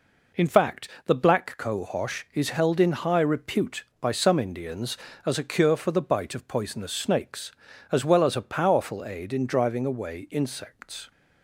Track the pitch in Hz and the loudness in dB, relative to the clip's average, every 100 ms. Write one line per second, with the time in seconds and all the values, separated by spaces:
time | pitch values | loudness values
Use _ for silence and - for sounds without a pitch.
0 | _ _ _ - 175 202 139 - - - | _ _ _ -2 4 4 4 -6 -18 -12
1 | - 135 165 175 - - 117 104 90 92 | 0 4 6 4 2 -8 -4 -4 -4 -4
2 | 110 - - - 143 - 165 170 180 143 | -4 -6 -6 -4 -2 0 0 4 2 2
3 | 165 175 151 151 - - 131 - - _ | 2 2 4 0 0 -2 -2 -6 -16 _
4 | 123 117 185 175 98 87 82 85 120 - | -2 2 4 4 0 -6 -8 -8 -8 -10
5 | - - - 135 139 - 156 156 - 170 | -14 -8 -4 -4 -2 2 4 4 0 -2
6 | 143 110 87 - - 120 104 - 95 - | 0 -2 -2 -10 -4 -4 -4 -8 -8 -6
7 | - 170 - - - _ - - - 143 | 0 0 0 -14 -16 _ -20 -20 -2 -2
8 | 147 175 151 123 - - 180 156 - 104 | 4 4 4 0 -6 0 2 2 0 -10
9 | 107 90 92 135 127 131 120 120 135 123 | -8 -8 -6 -4 0 0 0 -2 -6 -6
10 | 87 85 - 147 135 - - _ - - | -8 -10 -8 -4 -4 -6 -16 _ -18 -16
11 | - _ _ _ | -18 _ _ _